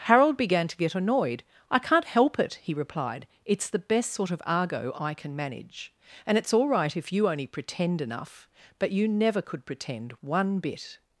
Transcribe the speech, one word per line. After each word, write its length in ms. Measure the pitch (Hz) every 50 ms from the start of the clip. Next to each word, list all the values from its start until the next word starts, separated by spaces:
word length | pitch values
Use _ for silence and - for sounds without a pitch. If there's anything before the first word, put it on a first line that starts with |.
| -
Harold 300 | - 233 254 277 311 285
began 320 | - 254 180 185 175 170
to 80 | 165 -
get 200 | - 170 160 -
annoyed. 480 | 185 185 208 254 277 185 123 120 117 - _ _ - _ _
"I 80 | -
can't 280 | 254 - - 311 339 330
help 340 | - - 233 254 294 - -
it," 160 | - - -
he 180 | - - - 156
replied. 540 | 147 143 - - 165 135 120 117 123 123 _ _ _ _
"It's 240 | - 202 196 - -
the 160 | - 196 -
best 280 | - 220 233 240 - -
sort 180 | - 196 175
of 100 | 175 160 -
Argo 440 | - 165 175 180 170 156 117 117 127 - -
I 140 | 151 151 151
can 220 | - - 147 143
manage, 580 | 143 147 139 127 - - - - - - - _ _ _ - - - -
and 140 | - 214 220
it's 160 | 226 - 233
all 120 | 220 269
right 300 | 294 277 196 151 147 -
if 140 | 170 - -
you 180 | 185 196 214 190
only 160 | 160 143 135
pretend 560 | 123 - 151 135 - - - 175 170 175 160
enough; 480 | 147 113 120 120 - - - - - _ _ _ - - _ _
but 100 | 196 -
YOU 180 | 196 190 214
never 360 | 220 208 208 220 226 214 202 -
could 200 | - - 139 _
pretend 500 | - 139 - - - 131 107 117 120 120
one 440 | _ - 139 156 185 196 196 196
bit." 400 | 190 170 151 117 - - - - _ _ _ _ _